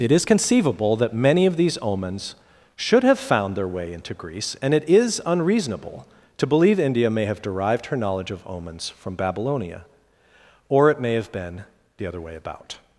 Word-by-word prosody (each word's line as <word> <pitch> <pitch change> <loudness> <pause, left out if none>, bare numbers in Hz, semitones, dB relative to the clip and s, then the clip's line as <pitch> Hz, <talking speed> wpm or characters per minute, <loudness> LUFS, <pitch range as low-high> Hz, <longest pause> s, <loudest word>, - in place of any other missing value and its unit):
It 120 - 0
is 165 +2 +5
conceivable 205 - +3
that 115 0 -1
many 140 +11 +4
of 180 -3 +1
these 170 -2 +1
omens 100 -1 -6 0.4
should 240 +3 +3
have 265 0 +5
found 100 - 0
their 95 -1 -4
way 90 -1 -8
into 85 -1 -11
Greece, 105 +2 -8
and 135 +3 +1
it 155 +1 +1
is 220 +4 +4
unreasonable 175 +6 -2 0.3
to 145 - 0
believe 175 +8 +4
India 120 -4 +1
may 110 -1 -1
have 105 0 -5
derived 100 +4 -3
her 150 - -3
knowledge 95 -3 -4
of 95 - -9
omens 85 -2 -10
from 95 -1 -12
Babylonia; 95 - -4 0.9
or 140 +2 +6
it 150 -3 -1
may 115 -1 -1
have 110 -3 -4
been 90 0 -10 0.3
the - - -8
other 90 -1 -9
way 80 0 -14
about. 80 - -13
115 Hz, 185 wpm, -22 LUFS, -, 0.9 s, or